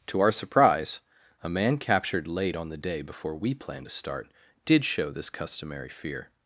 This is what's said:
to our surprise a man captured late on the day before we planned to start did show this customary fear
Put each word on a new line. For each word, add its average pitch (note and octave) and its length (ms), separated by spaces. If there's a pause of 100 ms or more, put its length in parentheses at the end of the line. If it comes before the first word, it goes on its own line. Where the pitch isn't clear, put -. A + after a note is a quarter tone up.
to - 120
our G#2 120
surprise F2 680 (440)
a - 60
man G#2 280
captured F#2+ 500
late F2+ 280
on E2 140
the D#2 80
day D#2+ 240
before D#2 340
we G#2 180
planned C#2 340
to - 40
start - 380 (380)
did D#3 180
show D2+ 280
this C#2+ 200
customary D2 600
fear C#2+ 400 (160)